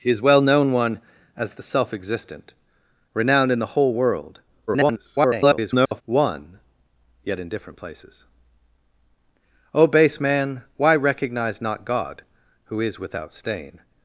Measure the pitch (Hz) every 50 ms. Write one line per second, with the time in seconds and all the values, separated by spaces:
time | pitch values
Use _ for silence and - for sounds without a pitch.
0 | - 123 120 104 113 139 143 139 139 135 139 147 143 135 127 123 117 117 110 -
1 | _ - _ _ _ _ _ - 117 104 - - - - - 139 123 - - 101
2 | 92 95 113 - - - 78 76 _ - _ _ _ _ _ _ _ _ _ _
3 | _ _ _ 110 113 131 139 139 131 127 127 117 113 107 - 147 143 131 113 117
4 | 131 123 101 78 73 76 78 - _ _ _ _ _ - 107 135 143 147 120 110
5 | - - - 135 143 131 120 107 135 143 143 117 110 95 120 127 131 - 110 -
6 | _ - 117 139 151 113 80 71 73 82 92 - _ _ _ _ _ _ _ _
7 | _ _ _ _ _ 101 98 90 90 85 - 107 - 87 - _ - 85 76 -
8 | - - _ - _ _ _ _ _ _ _ _ _ _ _ _ _ _ _ _
9 | _ _ _ _ _ _ _ _ _ _ _ _ _ _ - 143 160 151 143 156
10 | 160 147 - - 139 139 143 143 139 139 135 123 - _ _ - 139 160 160 151
11 | 131 143 135 - 143 123 120 120 117 113 101 - 117 110 107 - 101 - 123 120
12 | 85 69 73 - _ _ _ _ _ _ _ _ _ _ 117 107 113 110 95 -
13 | 92 90 - 85 78 76 - - - 120 107 87 73 67 87 85 _ _ _ _